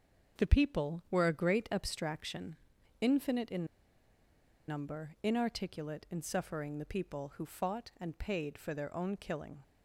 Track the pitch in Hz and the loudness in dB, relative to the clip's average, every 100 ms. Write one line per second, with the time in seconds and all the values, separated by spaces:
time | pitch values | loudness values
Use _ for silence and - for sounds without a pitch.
0 | _ _ _ - 202 - 285 170 147 170 | _ _ _ 0 8 8 8 2 -2 -4
1 | - 180 170 156 175 208 - 202 - - | 0 4 4 4 2 2 2 -2 -2 -4
2 | 156 156 - 165 180 160 - _ _ _ | -4 -4 -8 -8 -10 -12 -20 _ _ _
3 | 233 277 - 247 220 185 165 _ _ _ | 4 4 2 -2 0 -2 -4 _ _ _
4 | _ _ _ _ _ _ - 147 143 151 | _ _ _ _ _ _ -6 -6 -4 -6
5 | 156 - 208 233 233 - 180 - 151 151 | -8 -2 0 2 0 -2 -6 -6 -6 -8
6 | - 170 - 190 - 160 147 147 151 196 | -6 -6 -2 -2 -2 -6 -4 -6 -4 -4
7 | 175 147 139 - 160 - 185 220 - - | -4 -6 -8 -8 -10 -2 -2 -2 -10 -8
8 | 175 - - 185 147 151 - 147 147 170 | -8 -6 -2 -2 -2 -6 -6 -4 -4 -2
9 | 180 202 - 151 151 143 - _ | -2 -4 -4 -4 -4 -14 -18 _